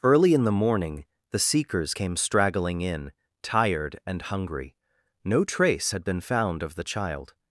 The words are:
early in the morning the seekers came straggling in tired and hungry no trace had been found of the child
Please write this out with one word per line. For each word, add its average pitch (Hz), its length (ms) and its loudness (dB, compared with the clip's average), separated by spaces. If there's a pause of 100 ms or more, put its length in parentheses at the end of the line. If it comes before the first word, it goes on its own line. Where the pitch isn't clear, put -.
early 160 300 6
in 135 120 6
the 107 60 4
morning 101 540 0 (240)
the - 80 -4
seekers 113 560 0
came 92 240 -4
straggling 90 640 0
in 80 320 -4 (300)
tired 92 640 -2
and 92 160 -6
hungry 80 540 -6 (480)
no 120 200 2
trace 180 480 0
had 92 140 -4
been 90 180 -2
found 98 400 -2
of 80 140 -8
the 85 80 -6
child 78 500 -6 (180)